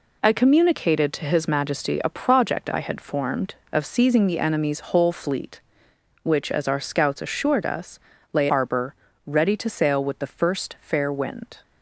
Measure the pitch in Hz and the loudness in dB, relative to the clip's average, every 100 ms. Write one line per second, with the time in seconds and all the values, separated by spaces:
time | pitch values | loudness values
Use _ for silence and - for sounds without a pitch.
0 | _ _ 214 220 254 302 349 - 170 156 | _ _ 2 4 4 6 4 2 0 2
1 | 147 - 147 165 160 147 143 139 - 147 | 0 -2 0 0 2 0 0 -4 -4 -2
2 | - - - 254 233 - - - - - | -2 -2 2 4 4 -2 -2 -6 -4 -8
3 | - 143 131 151 190 - _ 151 147 - | -4 -4 -2 -4 -6 -8 _ -4 -2 2
4 | 254 233 196 170 156 156 151 147 - 175 | 4 4 2 0 -2 0 -2 -4 0 2
5 | 175 170 - 139 - - _ _ _ _ | 2 0 -4 -4 -6 -16 _ _ _ _
6 | _ _ - 151 - 151 139 139 - - | _ _ -2 -2 0 -2 -2 -4 -2 0
7 | 147 143 - - - 269 - 165 185 - | 0 0 -8 -4 0 0 -2 -6 -10 -20
8 | _ _ _ 156 143 143 127 127 127 _ | _ _ _ 0 2 0 0 -2 -4 _
9 | _ _ - 147 170 214 226 - 147 139 | _ _ -2 0 2 0 -4 0 2 2
10 | 139 135 139 _ 170 190 - - - 151 | -2 -4 -8 _ -2 -2 -8 -16 -4 -2
11 | 143 139 135 - - - _ _ | -2 -2 -6 -6 -14 -20 _ _